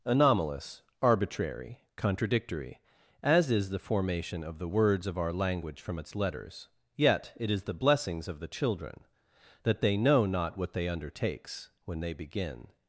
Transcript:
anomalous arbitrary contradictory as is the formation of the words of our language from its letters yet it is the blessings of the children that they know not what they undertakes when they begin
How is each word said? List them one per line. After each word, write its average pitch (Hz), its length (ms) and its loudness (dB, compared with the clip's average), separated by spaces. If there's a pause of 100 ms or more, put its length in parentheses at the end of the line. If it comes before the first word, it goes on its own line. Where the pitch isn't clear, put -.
anomalous 113 760 2 (200)
arbitrary 98 800 0 (140)
contradictory 95 840 -2 (420)
as 156 300 4
is 101 180 2
the 95 80 -4
formation 90 640 -2
of 80 140 -8
the 87 100 -6
words 101 420 4
of 87 100 -4
our 85 160 0
language 90 480 -2
from 82 180 -6
its - 160 -12
letters 85 540 -4 (260)
yet 139 400 2
it 110 160 -4
is 101 140 0
the 95 80 -4
blessings 95 560 0
of 78 100 -10
the 82 80 -8
children 90 560 -4 (600)
that 110 180 2
they 101 160 2
know 117 300 4
not 90 280 -2
what 92 200 -4
they 87 120 0
undertakes 82 840 -6 (140)
when 82 160 -6
they 85 120 -4
begin 73 540 -6 (220)